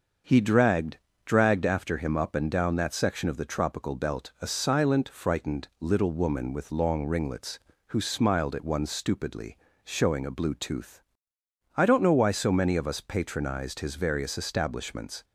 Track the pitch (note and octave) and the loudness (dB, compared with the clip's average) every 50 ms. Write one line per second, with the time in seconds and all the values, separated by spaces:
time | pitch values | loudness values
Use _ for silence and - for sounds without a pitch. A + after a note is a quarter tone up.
0 | _ _ _ _ _ - C3+ B2 G#2 G#2 G#2+ A#2+ B2 A#2 F#2+ E2 D#2+ D#2 - _ | _ _ _ _ _ 4 4 4 6 6 4 6 6 6 4 2 0 -4 -10 _
1 | _ _ _ _ _ - A2+ A2 A2 A2 G#2+ F#2 - F2+ F#2+ F#2+ - - E2+ D2+ | _ _ _ _ _ 2 4 6 6 6 4 4 2 0 0 0 -2 -4 -4 -2
2 | E2 D#2 D#2 D#2+ D#2+ - - D2 D2+ D#2 F2 F2+ F2 F2 E2+ E2+ E2+ E2 - - | 0 0 0 0 0 -2 -2 -2 -2 0 0 0 0 0 0 0 -2 -2 -2 -2
3 | - F#2+ - - - F2 D2 - D#2 - - - F2+ D#2 - - - D2 C#2 B1+ | -2 -2 -2 -2 -4 -4 -4 -4 -8 -6 -2 -2 -2 -2 -2 -6 -8 -8 -6 -4
4 | D2+ D2+ C#2+ C2 - - _ _ - - - - - - C3 D3 D3+ C#3 C3+ C#3 | -4 -4 -4 -4 -8 -14 _ _ -8 -6 -6 -2 0 0 0 2 2 2 2 2
5 | B2+ - - - - F#2 E2+ D#2+ - D2+ D2 C#2 - _ _ _ D#2+ E2 G2 F#2+ | 0 -2 -10 -4 -2 0 0 0 -2 -4 -4 -4 -6 _ _ _ -2 0 2 2
6 | G#2 F2 D#2 D#2+ F2 D#2+ C#2+ C2 B1 C2 C2+ D2 C#2+ - D#2 D#2 E2+ E2 D#2+ D#2 | 2 0 2 0 0 0 0 -2 -4 -4 -6 -6 -8 -6 -2 0 0 0 0 0
7 | D2 D2 E2 E2 D#2 C2+ A#1+ - - - - - _ _ _ _ _ _ - A2+ | -2 -2 0 -2 -2 -2 -6 -8 -10 -14 -14 -14 _ _ _ _ _ _ -4 -4
8 | - - - - A2+ G#2 G2 E2+ D#2 C#2+ C#2 D2 D2+ D#2+ D#2 D2 D2 C#2+ - - | -4 -4 0 2 2 4 4 2 0 -2 -4 -6 -4 -2 -2 -2 -2 -2 -4 -6
9 | - - G2 - D2+ C#2 - A1+ A1 G#1+ - _ _ _ _ _ _ - - - | -2 -2 -2 -2 -4 -8 -8 -10 -12 -12 -14 _ _ _ _ _ _ -10 -2 0
10 | - F2+ D#2 C2+ C2+ C2+ C2 C#2+ E2 D#2 C#2 _ - - D2+ A#1+ A#1 - - - | 2 2 2 0 -4 -6 -4 -2 -2 -2 -2 _ -6 -8 -6 -8 -8 -12 -20 -20
11 | _ _ _ _ _ _ _ _ _ _ _ _ _ _ _ - E3+ G#3+ B3 - | _ _ _ _ _ _ _ _ _ _ _ _ _ _ _ 2 4 4 4 4
12 | F#3+ F3+ D#3+ C3 A2+ G#2 G2+ - - G#2+ F#2 F#2 F#2 F2+ F2+ E2+ C#2+ D2 C#2+ - | 6 4 6 6 4 4 2 2 2 2 4 4 4 2 2 0 0 -2 -6 -6
13 | - - - G2 E2 - - D2+ D2 C2+ C2+ C2 C2+ C2 - - - D2 C2+ D2+ | -10 -6 -4 -4 -4 -2 -4 -4 -4 -4 -4 -6 -6 -8 -8 -6 -8 -8 -4 -2
14 | F2+ E2 D2 C#2+ C#2 C2 - F2 - - - F#2 D#2+ D2 A#1 B1 - - - - | -2 -2 0 -2 -4 -4 -6 -8 -8 -4 -2 -2 -2 -2 -4 -6 -10 -10 -10 -10
15 | G#1+ - - - _ _ | -12 -10 -14 -16 _ _